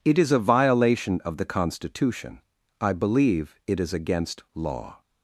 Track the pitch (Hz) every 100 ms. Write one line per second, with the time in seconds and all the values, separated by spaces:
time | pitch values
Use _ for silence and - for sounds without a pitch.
0 | 151 151 143 135 101 120 135 123 120 120
1 | - 90 85 80 92 104 85 - - -
2 | 131 - 60 55 _ _ _ _ 104 90
3 | 104 123 139 85 73 _ - 95 85 87
4 | 80 87 82 - _ 80 78 62 53 -
5 | _ _